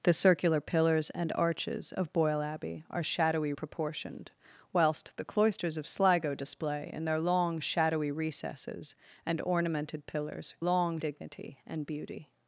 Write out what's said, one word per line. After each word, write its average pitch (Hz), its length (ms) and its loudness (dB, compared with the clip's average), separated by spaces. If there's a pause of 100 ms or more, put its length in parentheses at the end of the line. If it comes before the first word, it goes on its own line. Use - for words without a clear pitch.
The 175 100 6
circular 165 460 6
pillars 160 520 2
and 170 240 -2
arches - 560 0
of 170 200 -4
Boyle 151 300 2
Abbey 160 480 -6
are 175 140 -2
shadowy 160 500 2
proportioned, - 800 -6 (400)
whilst 160 440 2
the - 80 -6
cloisters 202 540 0
of 147 80 -6
Sligo 175 480 4
display 147 580 -4
in 160 120 -6
their 160 160 0
long, 170 400 0
shadowy 160 500 2
recesses - 840 -6 (280)
and 165 180 -2
ornamented 165 680 -2
pillars 156 520 -6
long 175 420 0
dignity 151 680 -8
and 156 200 -6
beauty. 151 420 -8 (180)